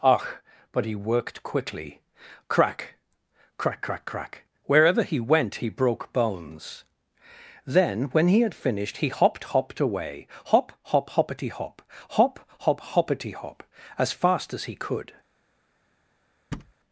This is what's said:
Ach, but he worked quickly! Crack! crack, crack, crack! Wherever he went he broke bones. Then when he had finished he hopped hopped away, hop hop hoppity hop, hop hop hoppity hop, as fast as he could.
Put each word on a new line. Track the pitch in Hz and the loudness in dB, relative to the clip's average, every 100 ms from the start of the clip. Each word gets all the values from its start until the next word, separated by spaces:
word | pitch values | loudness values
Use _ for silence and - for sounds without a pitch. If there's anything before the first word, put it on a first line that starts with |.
Ach, | 135 117 - - _ _ _ | 4 2 0 -14 _ _ _
but | 127 | -4
he | 110 | -4
worked | 104 104 120 - - | -6 -2 -2 -2 -14
quickly! | - 139 131 92 76 - _ _ - - _ | -4 -4 -4 -10 -12 -16 _ _ -20 -20 _
Crack! | - 113 - - _ _ _ _ _ _ - | 2 2 0 -16 _ _ _ _ _ _ -4
crack, | 135 113 | -4 -4
crack, | - 87 | -6 -6
crack! | - 101 76 - _ _ | -6 -10 -10 -16 _ _
Wherever | - 143 160 196 | 2 6 6 4
he | - 139 | 0 -2
went | 117 156 110 - | 2 2 2 -4
he | 113 | -8
broke | - 127 113 - | 0 0 0 -4
bones. | 131 113 92 78 78 - - _ _ _ _ - - - - - | -2 0 -2 -10 -14 -16 -18 _ _ _ _ -20 -20 -20 -18 0
Then | 151 156 101 | 2 2 0
when | 135 156 175 | 0 2 4
he | 208 | 4
had | 233 | 2
finished | - 139 101 104 - | 0 -2 -2 -4 -4
he | 143 | -6
hopped | - 190 - | 2 2 2
hopped | - 131 131 - | -2 -2 -2 -4
away, | 135 98 78 71 78 - | -2 -2 -6 -10 -16 -20
hop | - 240 - _ | 2 2 2 _
hop | - 143 - | -2 0 0
hoppity | - 156 131 123 | -2 -2 -4 -8
hop, | - 76 - _ - - | -8 -12 -12 _ -20 -4
hop | - 262 - _ _ | 2 2 2 _ _
hop | - 139 | -2 -2
hoppity | - - - 143 110 | 0 0 0 -4 -4
hop, | 92 - - - _ - - | -10 -14 -14 -20 _ -16 -4
as | 131 | -4
fast | - 180 175 - | 2 2 2 -2
as | 120 - | -10 -8
he | 101 | -10
could. | - 110 65 - _ _ _ _ _ _ _ _ _ _ _ _ _ - _ _ _ | -6 -6 -6 -20 _ _ _ _ _ _ _ _ _ _ _ _ _ -14 _ _ _